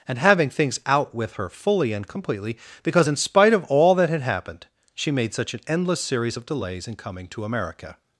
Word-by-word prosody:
and 130 - -5
having 180 -2 +5
things 140 -1 -1
out 140 -1 +1
with 115 -1 -6
her 95 -4 -7
fully 185 - -1
and 100 -1 -8
completely 115 - -7 0.3
because, 165 -1 +3
in 150 -1 -1
spite 195 +10 +6
of 200 -7 +2
all 160 +7 +5
that 180 -2 +3
had 165 -1 -2
happened, 110 -9 -6 0.3
she 155 - -3
made 120 -6 -2
such 120 0 -4
an 120 - -10
endless 175 +2 -1
series 120 -2 -3
of 120 0 -11
delays 90 - -7
in 115 - -10
coming 90 -2 -13
to 110 +3 -11
America. 105 -7 -7
130 Hz, 210 wpm, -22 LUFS, 110-165 Hz, 0.3 s, spite